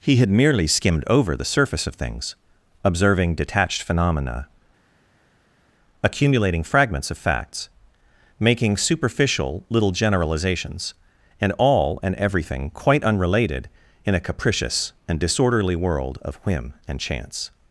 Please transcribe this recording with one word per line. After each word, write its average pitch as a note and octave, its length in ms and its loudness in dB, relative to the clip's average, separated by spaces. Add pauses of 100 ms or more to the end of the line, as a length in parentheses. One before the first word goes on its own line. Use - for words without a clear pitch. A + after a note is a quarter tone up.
He C#3 120 4
had A#2 160 6
merely A2+ 340 4
skimmed E2 420 0
over G#2 280 2
the - 140 -6
surface C3 360 0
of D2+ 80 -6
things, A#1+ 400 -8 (520)
observing F2+ 480 2
detached - 480 -2
phenomena, D2 680 -2 (1600)
accumulating G#2+ 580 2
fragments G#2 480 0
of - 80 -8
facts, - 520 -4 (680)
making A2+ 380 2
superficial A#2 920 -2
little A2 220 2
generalizations, F2 1040 -2 (460)
and G2 180 0
all A2 460 2
and F#2+ 100 0
everything D#2 560 -2
quite - 320 0
unrelated F#2+ 680 0 (380)
in G2+ 80 2
a F2 60 0
capricious - 720 -4 (160)
and E2 100 -2
disorderly G2 560 0
world D2 480 -2
of - 220 -8
whim C#2 300 -4 (120)
and C2+ 140 -8
chance. - 500 -8 (200)